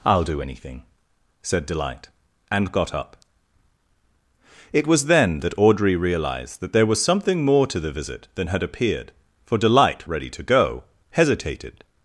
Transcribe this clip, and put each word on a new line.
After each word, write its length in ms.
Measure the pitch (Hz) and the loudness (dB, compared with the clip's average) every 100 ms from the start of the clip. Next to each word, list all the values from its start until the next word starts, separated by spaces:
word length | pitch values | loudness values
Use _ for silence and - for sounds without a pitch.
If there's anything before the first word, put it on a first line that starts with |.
"I'll 200 | - 95 | 2 0
do 180 | 82 73 | 0 -6
anything," 440 | 67 64 67 64 _ _ _ _ _ _ | -8 -12 -16 -18 _ _ _ _ _ _
said 240 | - 90 73 | -6 -6 -4
Delight, 400 | 80 69 60 - _ _ _ _ | -6 -6 -10 -20 _ _ _ _
and 220 | 101 95 | -4 -2
got 240 | 98 85 | -2 -2
up. 220 | - - _ _ _ _ _ _ _ _ _ _ _ _ _ _ - - | -6 -10 _ _ _ _ _ _ _ _ _ _ _ _ _ _ -20 -2
It 160 | - 151 | -2 2
was 200 | 160 139 | 2 4
then 340 | 170 104 76 | 4 4 0
that 160 | 87 - | -4 4
Audrey 400 | 104 104 101 87 | 4 6 2 2
realized 640 | 87 85 73 64 64 - | 0 -2 -2 -6 -10 -12
that 120 | 90 | -2
there 140 | 110 110 | 2 2
was 160 | 110 | 2
something 420 | - 190 196 180 | 0 0 0 0
more 220 | 139 139 131 | 2 4 2
to 140 | 90 | -2
the 120 | 78 | -6
visit 360 | 71 67 62 - | -8 -10 -12 -12
than 140 | - 85 | -8 -4
had 140 | 92 | -4
appeared, 480 | 87 - 117 73 58 _ _ _ | -4 -2 -2 -2 -8 _ _ _
for 120 | _ 113 | _ 0
Delight, 480 | 110 123 110 - | 4 4 4 0
ready 240 | - 80 64 | -8 -8 -6
to 120 | - | -14
go, 420 | 71 127 78 62 _ _ _ | 0 2 2 -4 _ _ _
hesitated. 720 | - 165 120 - - - _ _ _ | 0 0 0 -4 -10 -14 _ _ _